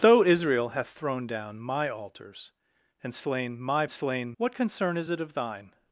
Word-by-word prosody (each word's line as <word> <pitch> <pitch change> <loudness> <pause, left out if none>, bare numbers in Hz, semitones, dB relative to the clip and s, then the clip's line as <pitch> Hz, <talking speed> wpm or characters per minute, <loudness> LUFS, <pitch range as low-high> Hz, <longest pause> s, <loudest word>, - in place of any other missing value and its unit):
Though 230 +2 +10
Israel 150 -9 +4
hath 130 0 -4
thrown 130 -5 -4
down 110 -2 -7
My 130 +6 -1
altars 105 -6 -11 0.5
and 125 - -7
slain 125 -3 -2
My 140 +4 +1
slain, 130 -4 -2
what 245 +1 0
concern 200 -8 0
is 170 0 -3
it 170 -1 -2
of 155 -1 -6
thine?" 105 -7 -6
130 Hz, 175 wpm, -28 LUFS, 120-165 Hz, 0.5 s, Though